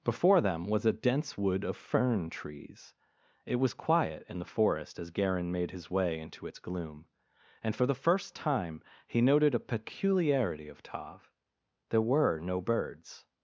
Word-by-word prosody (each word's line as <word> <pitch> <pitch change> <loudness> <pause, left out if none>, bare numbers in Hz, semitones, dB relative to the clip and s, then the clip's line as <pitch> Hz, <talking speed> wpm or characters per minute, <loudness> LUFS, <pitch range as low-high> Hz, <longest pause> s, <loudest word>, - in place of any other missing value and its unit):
Before 175 - +5
them 85 - -1
was 105 +1 0
a 110 - +5
dense 130 +7 0
wood 95 -1 0
of - - -3
fern 110 -10 +1
trees. 75 -2 -11 0.5
It 125 - 0
was 130 -2 +2
quiet - - +1
in 90 - -7
the 90 - -6
forest 110 -1 0
as 85 0 -7
Garin 90 -1 0
made 90 -1 -2
his 90 -2 -11
way 90 -4 +1
into 80 - -10
its - - -10
gloom 80 -3 -7 0.6
and 110 -1 -2
for 125 - +3
the 140 - +2
first 180 +6 +1
time 95 - -2 0.3
he 120 - +1
noted 145 +2 +6
a 120 - +2
peculiarity 130 - 0
of 75 0 -15
Tav. - - -12 0.6
There 110 -1 +4
were 125 - +3
no 90 +2 -3
birds. 115 +4 -3
105 Hz, 170 wpm, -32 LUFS, 90-130 Hz, 0.6 s, noted